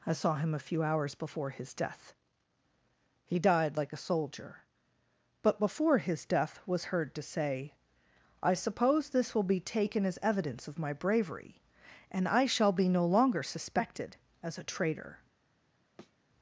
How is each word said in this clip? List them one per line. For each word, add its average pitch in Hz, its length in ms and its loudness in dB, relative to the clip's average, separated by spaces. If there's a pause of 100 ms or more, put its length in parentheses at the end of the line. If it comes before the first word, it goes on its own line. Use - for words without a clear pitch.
I 165 80 0
saw 160 220 0
him 156 180 0
a 147 60 -2
few 160 240 -2
hours 151 320 0
before 147 360 -6
his 135 220 -12
death. - 400 -8 (1120)
He 180 140 -2
died 160 380 4
like 147 160 -2
a 147 40 -10
soldier. - 640 -4 (800)
But - 180 2
before 285 400 4
his 160 260 -2
death, 156 400 0
was 180 200 -2
heard 160 300 -4
to 156 60 -6
say 143 520 -4 (680)
"I 185 100 4
suppose 254 560 2
this 254 240 0
will 214 100 2
be 190 160 2
taken 208 460 -2
as 185 160 -2
evidence 196 460 -2
of 147 120 -8
my 147 140 -4
bravery, 180 680 -2 (480)
and 185 180 0
I 247 180 4
shall 214 260 4
be 185 180 4
no 180 160 4
longer 202 380 4
suspected - 760 -4 (260)
as 165 140 -6
a 180 60 -12
traitor." 156 580 -4 (1200)